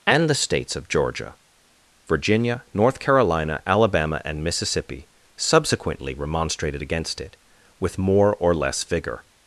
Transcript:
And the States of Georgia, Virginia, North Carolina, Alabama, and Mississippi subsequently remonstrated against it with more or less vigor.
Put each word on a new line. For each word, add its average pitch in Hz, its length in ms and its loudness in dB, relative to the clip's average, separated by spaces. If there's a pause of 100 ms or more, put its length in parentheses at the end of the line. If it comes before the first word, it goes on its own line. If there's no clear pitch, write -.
And 151 220 4
the 143 60 2
States - 400 -2
of 69 120 -8
Georgia, 64 480 -2 (720)
Virginia, 110 560 0 (100)
North 113 260 2
Carolina, 82 680 2
Alabama, 92 580 2
and 76 180 -6
Mississippi 76 640 -4 (300)
subsequently 85 800 0
remonstrated 76 680 -4
against 80 380 -6
it - 180 -14 (420)
with 95 200 -4
more 98 380 4
or 87 180 2
less 69 300 -2
vigor. 73 400 -4 (220)